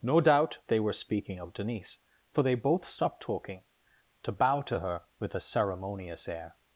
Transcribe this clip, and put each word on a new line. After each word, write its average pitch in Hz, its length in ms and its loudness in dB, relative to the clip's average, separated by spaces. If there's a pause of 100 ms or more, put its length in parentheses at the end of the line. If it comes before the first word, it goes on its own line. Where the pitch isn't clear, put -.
No 135 180 4
doubt 156 480 4
they 113 120 4
were 107 140 2
speaking 101 460 -4
of 87 140 -10
Denise, 107 460 -6 (320)
for - 100 2
they 127 140 4
both 139 300 0
stopped - 360 -2
talking 95 420 -6 (600)
to - 80 -4
bow 131 320 2
to 107 160 -2
her 87 220 -2 (180)
with 104 160 -4
a - 40 -2
ceremonious 95 880 -4
air. 85 300 -8 (180)